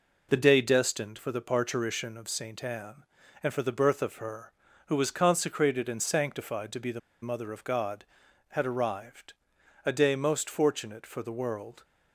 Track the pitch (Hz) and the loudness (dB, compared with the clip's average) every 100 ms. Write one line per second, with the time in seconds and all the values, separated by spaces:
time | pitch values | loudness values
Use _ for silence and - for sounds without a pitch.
0 | _ _ _ 135 143 139 120 127 123 - | _ _ _ 6 8 8 6 4 4 -4
1 | 107 110 - 123 - 123 120 127 117 - | -8 -8 -8 -8 -2 0 0 -2 -4 -4
2 | 120 113 110 - 113 110 127 113 104 139 | -8 -12 -8 -8 -8 -10 -8 -8 -10 -16
3 | _ _ - - 151 - 127 120 139 135 | _ _ -20 -6 -4 -2 -2 4 2 4
4 | 117 - 110 110 - _ _ _ - 147 | -4 -6 -10 -10 -16 _ _ _ -4 0
5 | 135 - 180 170 143 - 147 127 123 113 | 0 4 4 4 -2 2 2 2 -4 -4
6 | - 160 147 131 - 113 110 120 120 117 | 0 0 0 -6 -6 -8 -6 -6 -6 -6
7 | _ _ 120 120 110 107 - 127 101 104 | _ _ -8 -6 -6 -10 -4 -2 -2 -6
8 | - _ _ _ _ 151 127 123 117 98 | -14 _ _ _ _ -2 -2 0 0 -2
9 | 117 - - - _ _ _ _ - 131 | -10 -20 -20 -20 _ _ _ _ -4 4
10 | 143 139 147 147 - - 151 139 110 107 | 4 4 0 0 -4 2 2 2 -12 -14
11 | - - 117 113 127 107 104 127 _ _ | -10 -10 -8 -4 -4 -4 -10 -18 _ _
12 | _ | _